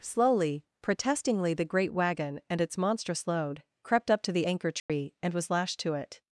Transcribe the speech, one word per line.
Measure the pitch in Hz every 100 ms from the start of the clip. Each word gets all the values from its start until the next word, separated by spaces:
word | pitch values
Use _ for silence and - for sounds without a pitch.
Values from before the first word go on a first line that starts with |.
Slowly, | - 226 254 233 156 147 _ _
protestingly, | - 196 262 294 - 214 175
the | 165
great | 165 185 190
wagon | 180 175 170 147 143 _
and | 170
its | 165 -
monstrous | 185 220 - 170 -
load | 170 147 147 _ _
crept | - 233 -
up | 214
to | -
the | 180 170
anchor | 180 165
tree | - - 147 139 _
and | 175
was | 175 170
lashed | 175 180 -
to | 170
it. | 147 131 - _